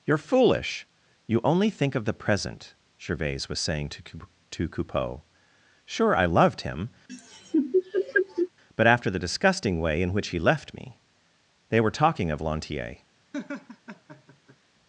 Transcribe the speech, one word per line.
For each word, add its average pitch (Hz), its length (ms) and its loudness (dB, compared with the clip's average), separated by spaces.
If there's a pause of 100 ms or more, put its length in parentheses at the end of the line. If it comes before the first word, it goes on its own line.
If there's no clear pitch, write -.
"You're 151 120 2
foolish! 208 680 2 (400)
You 110 160 2
only 185 260 4
think 143 240 -2
of 117 120 -2
the 110 80 0
present," - 600 -4 (260)
Gervaise 71 480 -4
was 73 120 -6
saying 76 300 -2
to - 140 -14 (460)
to - 180 -4
Coupeau. 71 540 -4 (640)
"Sure, 220 300 2
I 92 100 6
loved 117 360 4
him, 78 280 -6 (1900)
but 113 120 4
after 120 240 4
the 92 80 -2
disgusting 90 600 0
way 80 220 0
in 92 120 0
which 101 160 -2
he 87 100 -4
left 127 340 0
me," - 240 -16 (720)
They 110 100 4
were 110 120 2
talking 143 400 0
of 73 100 -4
Lantier. 76 560 -6 (1900)